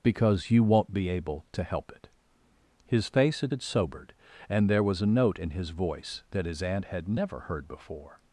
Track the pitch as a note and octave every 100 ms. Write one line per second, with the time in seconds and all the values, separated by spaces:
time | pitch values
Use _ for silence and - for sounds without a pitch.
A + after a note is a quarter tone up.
0 | B2 G#2 A2+ G2 - A#2 A2 A2 - G2
1 | F2+ F2+ D#2+ D2+ _ - F2 D#2+ - -
2 | - _ _ _ _ _ _ _ _ A#2+
3 | - C3 C#3+ D3+ C#3 C3 - A#2+ E2 -
4 | - _ - - - G#2 G2+ G#2 G2+ F2+
5 | G#2 A#2 A#2+ - D#2+ E2+ E2+ D#2+ F2+ D2
6 | - - _ G2+ E2+ D#2 F2+ G2 F#2+ F#2
7 | E2+ A#2 G3 C2+ - D#2 C#2 - - D#2
8 | D2 - _